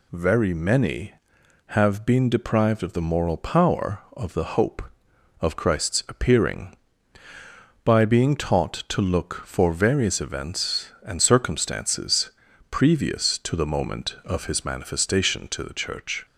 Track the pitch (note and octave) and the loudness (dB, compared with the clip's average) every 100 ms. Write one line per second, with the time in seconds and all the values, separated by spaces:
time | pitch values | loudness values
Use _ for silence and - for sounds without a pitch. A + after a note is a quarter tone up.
0 | _ F2 F2+ A#2 G2+ E2 F2 C3+ G#2 A#1+ | _ -2 2 4 2 0 2 2 2 -2
1 | G#2 _ _ _ _ _ _ A2 G#2 G2+ | -10 _ _ _ _ _ _ 2 2 2
2 | A2 B2+ B2+ A2+ - A2+ G#2+ A2 E2+ F2 | 2 2 4 0 2 2 2 0 -4 -4
3 | E2 E2+ E2+ D#2+ - D#3+ F3 - - G2+ | 0 0 0 -2 0 2 4 2 -2 -6
4 | - - F2+ E2 D#2+ - - - - _ | -12 -10 -6 -4 -2 0 0 -2 -14 _
5 | _ _ _ _ E2+ - F#2 D2+ - - | _ _ _ _ -4 0 0 0 -2 -4
6 | - - - A#2+ D2 G1+ F#2 - _ _ | -6 -4 4 4 4 -2 -14 -18 _ _
7 | _ - - - - - - _ - A2+ | _ -20 -20 -20 -20 -20 -20 _ 4 4
8 | A2 A#2 C3+ C#3+ - G2 D#2 - - - | 6 4 4 0 2 0 0 -6 -6 -2
9 | F#2+ F2 - - - - F2 E2 G#2+ C#3+ | 2 0 -2 -14 -8 0 2 4 2 2
10 | G#2+ - C#2+ C#2 C#2+ F2+ - - - - | 0 -2 -6 -8 -8 -6 -4 -6 -8 -20
11 | - F2+ - B2+ - D#2+ - G#1+ - - | -12 -2 4 4 4 -6 -6 -6 -4 -6
12 | G1+ - - _ _ _ _ - D#3 E3 | -2 -2 -2 _ _ _ _ 2 4 4
13 | F2 - - - - E2 D2+ C#2+ B1 A1+ | 0 -2 -2 -2 -4 -2 0 -2 -4 -6
14 | - - - E2+ - D#2 C#2+ C2 - C2+ | -8 -12 -6 -6 -4 -6 -4 -8 -8 -4
15 | - F#2+ F#2 - - - - - - - | 0 2 0 -4 -8 -8 -8 -8 -8 -10
16 | - - - | -8 -10 -10